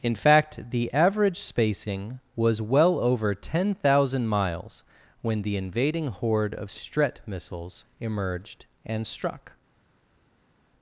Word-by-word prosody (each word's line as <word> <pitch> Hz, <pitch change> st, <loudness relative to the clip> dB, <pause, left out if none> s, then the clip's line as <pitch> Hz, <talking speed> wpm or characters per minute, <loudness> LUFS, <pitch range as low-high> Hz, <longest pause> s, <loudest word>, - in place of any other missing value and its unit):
In 120 Hz, -1 st, +1 dB
fact, 150 Hz, +1 st, +4 dB
the 120 Hz, -1 st, -1 dB
average 190 Hz, +5 st, +4 dB
spacing 105 Hz, +1 st, -2 dB
was 115 Hz, -1 st, +2 dB
well 140 Hz, +11 st, +4 dB
over 110 Hz, -4 st, +1 dB
ten 180 Hz, -, -1 dB
thousand 140 Hz, -5 st, +3 dB
miles 100 Hz, -6 st, -2 dB, 0.4 s
when 110 Hz, -2 st, -1 dB
the 105 Hz, 0 st, -2 dB
invading 130 Hz, -, -1 dB
horde 110 Hz, -1 st, -1 dB
of 105 Hz, -1 st, -8 dB
Strett 145 Hz, +5 st, -1 dB
missiles 90 Hz, -2 st, -8 dB
emerged 100 Hz, -5 st, -5 dB, 0.2 s
and 110 Hz, 0 st, -4 dB
struck. -, -, -6 dB
115 Hz, 115 wpm, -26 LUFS, 100-140 Hz, 0.4 s, fact